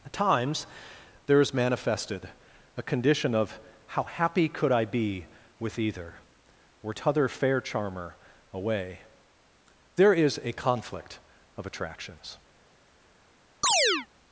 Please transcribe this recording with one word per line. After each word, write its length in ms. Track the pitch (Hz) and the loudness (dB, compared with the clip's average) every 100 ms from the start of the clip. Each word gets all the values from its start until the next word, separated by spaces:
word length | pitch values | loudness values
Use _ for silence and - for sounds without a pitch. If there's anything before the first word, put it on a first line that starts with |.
At 80 | - | -12
times 540 | - 202 139 127 156 - - - - - - | 0 2 4 2 -2 -8 -16 -20 -20 -20 -14
there 160 | - 143 | 4 4
is 120 | 139 | 4
manifested 760 | 127 123 123 - 107 - 95 90 - - - - - | 2 0 0 0 -2 -4 -8 -10 -18 -20 -20 -14 -12
a 60 | |
condition 520 | - 127 127 151 135 | -4 0 2 2 2
of 240 | 110 104 - - - - | 0 0 -6 -20 -20 -6
"how 160 | - | -6
happy 440 | 127 - 170 190 156 | -6 -2 0 2 0
could 240 | - 143 | 0 2
I 140 | 120 110 | 2 2
be 400 | 120 110 95 82 - - _ | 0 0 -2 -10 -20 -20 _
with 200 | 113 117 | -6 -2
either, 360 | 110 92 85 - - _ _ _ _ _ | -2 -4 -12 -16 -20 _ _ _ _ _
or 120 | 107 | -10
t'other 360 | 110 151 147 131 | -2 0 2 0
fair 320 | - 135 135 | 2 0 0
charmer 560 | - 117 101 92 87 - - - _ | -2 -4 -4 -6 -10 -14 -20 -20 _
away", 480 | 98 101 107 92 90 - _ _ _ _ _ _ _ _ - | -6 -2 -2 -4 -12 -20 _ _ _ _ _ _ _ _ 4
there 180 | 202 | 6
is 260 | 170 151 - | 8 4 2
a 80 | 120 | -6
conflict 680 | - 135 123 - 87 - - _ _ _ - | -2 0 0 -2 -12 -12 -20 _ _ _ -12
of 100 | 92 | -10
attractions. 720 | - 85 80 - 82 - - _ _ _ _ _ _ _ _ _ _ _ _ 1017 784 508 330 247 _ _ | -8 -8 -8 -16 -14 -18 -18 _ _ _ _ _ _ _ _ _ _ _ _ -2 2 2 0 -4 _ _